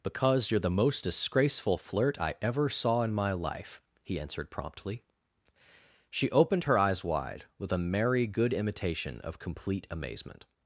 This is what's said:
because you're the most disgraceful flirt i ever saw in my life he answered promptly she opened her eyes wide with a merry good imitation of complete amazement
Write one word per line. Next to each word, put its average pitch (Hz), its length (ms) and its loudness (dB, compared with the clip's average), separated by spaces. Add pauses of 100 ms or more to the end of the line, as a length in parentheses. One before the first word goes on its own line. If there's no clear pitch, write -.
because 131 480 2
you're 107 80 4
the 90 100 2
most 107 360 2
disgraceful 107 720 0
flirt 120 440 -2
i 80 220 -2
ever 127 280 0
saw 120 340 0
in 110 100 -2
my 101 200 0
life 85 500 -6 (200)
he - 160 -4
answered 76 320 -6
promptly 98 520 -8 (1040)
she - 220 0
opened 165 320 4
her 127 160 4
eyes 98 260 2
wide 69 400 -2 (140)
with 92 120 -6
a 92 60 2
merry 107 480 2
good 113 280 0
imitation 90 680 -2
of - 180 -8
complete 95 520 -4
amazement - 560 -10 (180)